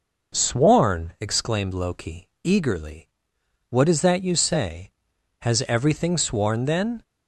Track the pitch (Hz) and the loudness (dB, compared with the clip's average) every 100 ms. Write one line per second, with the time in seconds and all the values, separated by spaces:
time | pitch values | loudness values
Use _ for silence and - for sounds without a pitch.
0 | _ _ _ - - 123 170 240 120 85 | _ _ _ -4 -4 2 6 6 4 0
1 | 82 - 107 - - 107 95 92 90 87 | -6 -10 -4 -4 -2 -2 -2 -4 -4 -6
2 | - 85 _ _ 160 202 147 87 76 78 | -12 -14 _ _ 0 2 2 -4 -8 -16
3 | _ _ _ _ _ _ _ 120 151 151 | _ _ _ _ _ _ _ 2 4 4
4 | 180 180 185 170 - 160 95 82 92 _ | 2 2 0 0 0 -2 -4 -8 -16 _
5 | _ _ _ _ 120 113 117 117 147 147 | _ _ _ _ -2 0 0 0 2 0
6 | 170 175 - 110 104 113 131 165 220 233 | 0 0 0 0 0 0 0 -2 -2 -6
7 | _ _ | _ _